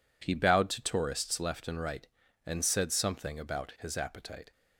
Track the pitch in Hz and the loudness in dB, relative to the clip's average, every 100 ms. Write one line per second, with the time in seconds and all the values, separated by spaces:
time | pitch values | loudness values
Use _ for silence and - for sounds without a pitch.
0 | _ _ - 85 92 92 95 - - 95 | _ _ -2 4 8 8 6 -2 -2 0
1 | 76 - - - 85 80 - 82 80 69 | 0 -2 -4 -2 -2 -2 -6 -4 -4 -6
2 | - _ _ _ - 85 82 - 87 - | -12 _ _ _ -6 0 2 2 2 2
3 | 101 90 - 73 73 73 65 - 82 78 | 0 -2 -6 -8 -4 -4 -6 -10 -6 -4
4 | 69 - - - - _ _ | -6 -8 -12 -14 -16 _ _